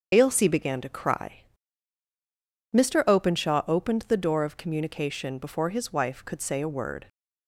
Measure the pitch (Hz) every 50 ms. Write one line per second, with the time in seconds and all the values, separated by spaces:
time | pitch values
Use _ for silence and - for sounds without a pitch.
0 | _ _ 185 220 262 269 - - 214 170 160 151 - 143 131 127 123 135 - -
1 | - 143 - - - - - - _ _ _ _ _ _ _ _ _ _ _ _
2 | _ _ _ _ _ _ _ _ _ _ _ _ _ _ - 233 262 - - -
3 | - - 202 190 - 185 170 - - 170 147 143 - - 160 180 - - 226 226
4 | - _ 233 196 175 165 156 156 151 151 - - - 175 160 156 156 160 - -
5 | 151 143 - - - 135 131 131 143 143 - 160 156 175 196 240 233 - - 147
6 | 131 123 131 - - - 180 - - - 139 135 147 160 147 135 110 73 71 71
7 | - - _ _ _ _ _ _ _